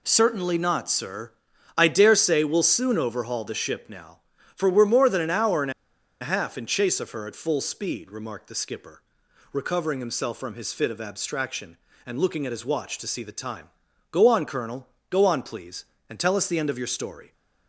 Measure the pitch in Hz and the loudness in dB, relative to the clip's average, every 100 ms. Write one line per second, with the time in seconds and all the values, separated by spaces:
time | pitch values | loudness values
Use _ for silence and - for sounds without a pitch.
0 | - - 226 220 175 170 175 151 - - | 2 4 4 2 -2 0 2 0 -2 -4
1 | 101 98 117 _ _ _ _ - 165 180 | -4 -10 -12 _ _ _ _ 4 4 8
2 | 208 202 - 156 151 165 160 - 254 196 | 6 6 4 2 4 2 2 2 2 0
3 | 127 117 113 123 107 107 - 113 - 95 | 0 -2 -2 -4 -4 -6 -4 -6 -8 -16
4 | 80 85 _ _ _ - 190 185 208 240 | -16 -20 _ _ _ 0 4 6 6 8
5 | 262 190 160 185 226 170 139 131 _ _ | 6 4 0 0 2 2 0 -6 _ _
6 | _ _ 127 190 139 - 113 - 196 - | _ _ -4 -2 -2 -6 -4 0 0 0
7 | 120 117 104 - 160 147 - - 196 117 | -6 -8 -10 -6 -2 -2 -2 -6 -4 -4
8 | 82 107 110 101 _ 113 - 117 78 76 | -8 -10 -10 -10 _ -10 -8 -10 -12 -20
9 | _ _ _ _ _ 139 - 180 156 135 | _ _ _ _ _ -6 -2 -2 -2 -4
10 | 120 - 131 113 127 110 107 - 139 107 | -6 -4 -4 -4 -10 -8 -10 -2 -2 -2
11 | 107 98 - 139 127 - 90 82 _ _ | -10 -8 -6 -4 -4 -6 -12 -20 _ _
12 | - 120 180 156 135 113 117 139 98 - | -10 -2 -2 -2 -6 -6 -4 -4 -4 -10
13 | 113 - 104 - 127 101 80 _ _ _ | -8 -8 -10 -10 -10 -10 -16 _ _ _
14 | _ 165 226 220 151 135 113 127 - _ | _ 6 6 6 0 -4 -6 -10 -12 _
15 | _ 185 208 147 - 110 87 - - _ | _ 2 4 2 -4 -12 -12 -16 -18 _
16 | _ 110 175 196 - 170 151 127 120 - | _ -2 0 0 0 -2 -2 -4 -6 -6
17 | 110 78 - _ _ _ | -8 -10 -20 _ _ _